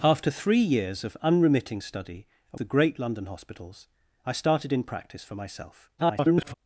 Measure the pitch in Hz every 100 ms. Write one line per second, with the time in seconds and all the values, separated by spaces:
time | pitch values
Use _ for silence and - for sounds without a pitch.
0 | 151 156 - - 196 233 214 123 95 95
1 | 107 - 156 175 165 135 - 104 - 98
2 | 92 87 - _ _ - 101 139 160 143
3 | 120 107 95 92 - - 87 98 _ _
4 | _ _ - 123 160 156 143 135 - 95
5 | - 98 - 101 98 - - _ _ _
6 | 165 - 156 170 - -